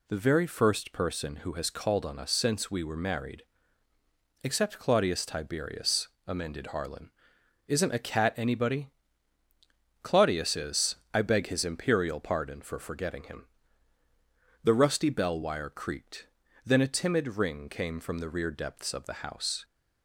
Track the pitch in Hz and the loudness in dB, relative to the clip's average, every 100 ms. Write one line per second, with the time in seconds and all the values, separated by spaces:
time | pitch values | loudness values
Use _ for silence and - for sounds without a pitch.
0 | _ 104 117 156 175 - 110 101 - - | _ 0 4 4 2 4 4 4 -4 -2
1 | 85 - 76 76 92 82 78 - - 101 | -2 -2 -6 -6 -6 -4 -4 -2 0 0
2 | 80 71 69 - 120 107 - 98 78 80 | 0 -8 -4 0 0 0 -2 -4 -4 -4
3 | 92 85 - - _ _ _ _ _ _ | -2 -2 -4 -12 _ _ _ _ _ _
4 | _ _ _ _ 131 - 208 - - 113 | _ _ _ _ -6 0 0 0 4 4
5 | 98 87 - 80 76 78 - - - - | 4 0 -4 -6 -6 -6 -6 -4 -2 -2
6 | - _ - 90 82 73 69 78 67 71 | -4 _ -6 -4 -4 -8 -6 -6 -6 -10
7 | - _ _ _ _ _ - 147 180 120 | -16 _ _ _ _ _ -2 0 2 0
8 | - 113 110 - 117 117 120 139 139 _ | 0 4 4 2 0 2 0 0 -6 _
9 | _ _ _ _ _ _ _ _ _ _ | _ _ _ _ _ _ _ _ _ _
10 | - 185 196 85 - - 73 - - - | 2 6 6 4 0 -4 -2 -2 -2 -4
11 | _ 110 107 107 85 90 87 82 - 107 | _ 0 4 2 2 -2 -2 -2 2 2
12 | 85 76 - 82 69 71 - - - 78 | 2 -4 -2 -2 -2 -10 -10 -10 -8 -6
13 | 87 71 - - - _ _ _ _ _ | -6 -6 -12 -16 -18 _ _ _ _ _
14 | _ _ _ _ _ _ 113 113 143 - | _ _ _ _ _ _ 4 6 6 4
15 | 156 117 90 82 78 76 73 - - 69 | 0 2 0 0 -2 -4 -6 -8 -6 -6
16 | _ - - _ _ _ 110 131 135 - | _ -20 -20 _ _ _ 4 4 4 0
17 | 180 170 135 101 92 73 73 - 87 82 | 0 0 0 0 0 0 -10 -4 -4 -4
18 | - 85 82 85 85 78 71 - - - | -4 -4 -4 -2 -2 -4 -8 -6 -8 -8
19 | - - 73 - - - - _ _ _ | -8 -10 -10 -6 -6 -6 -10 _ _ _